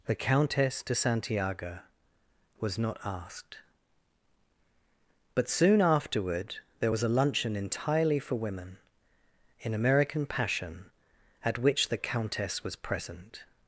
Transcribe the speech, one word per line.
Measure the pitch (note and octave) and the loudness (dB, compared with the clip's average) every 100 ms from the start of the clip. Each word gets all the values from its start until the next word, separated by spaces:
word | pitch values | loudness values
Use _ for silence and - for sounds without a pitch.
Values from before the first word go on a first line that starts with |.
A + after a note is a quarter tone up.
The | - | -2
Countess | A2 - C3+ D3 - C3+ - | -2 2 2 4 2 0 -2
de | - | -4
Santiago | A#2+ B2+ A2+ - G#2+ F#2+ F#2+ F2 F2+ - _ _ _ _ _ _ _ | 0 2 0 0 -2 -2 -4 -8 -10 -16 _ _ _ _ _ _ _
was | A2 F#2 | -4 -2
not | A2+ - | -4 -4
asked; | G2+ F#2 F2 - - - _ _ _ _ _ _ _ _ _ _ _ _ _ _ _ _ _ | -8 -8 -10 -16 -16 -20 _ _ _ _ _ _ _ _ _ _ _ _ _ _ _ _ _
but | - A#2+ | -2 0
soon | - F3+ G#3+ | 4 6 8
afterward | F3+ D3+ - A2+ F#2 F2 G#2 - _ _ | 6 4 2 -2 0 -2 -4 -12 _ _
there | A#2 | 0
was | G#2+ | 2
a | A2+ | 2
luncheon | A#2+ C#3+ - A#2 G#2 | 4 2 2 -2 -2
entirely | G2 - - D#3 D#3+ D3 | -4 -4 0 2 2 0
for | - | -2
women, | A#2+ A2 F#2+ F#2 F#2 _ _ _ _ _ _ _ _ | -4 -2 -6 -10 -16 _ _ _ _ _ _ _ _
in | A#2+ | -4
American | A2 A#2+ C#3 C#3+ D#3 | 0 4 4 4 0
passion, | C#3+ - A2+ - F2 F2 F#2+ _ _ _ _ _ | -2 -2 0 -2 -6 -10 -16 _ _ _ _ _
at | A#2 A#2 | -4 2
which | C3 C#3 - | 2 2 -2
the | A2+ | -2
Countess | - B2 G#2+ - G2 - | -2 -2 -2 -2 -4 -4
was | G2 | -8
present. | - - F#2+ - E2+ G2+ - - _ | -10 -6 -4 -6 -12 -16 -20 -20 _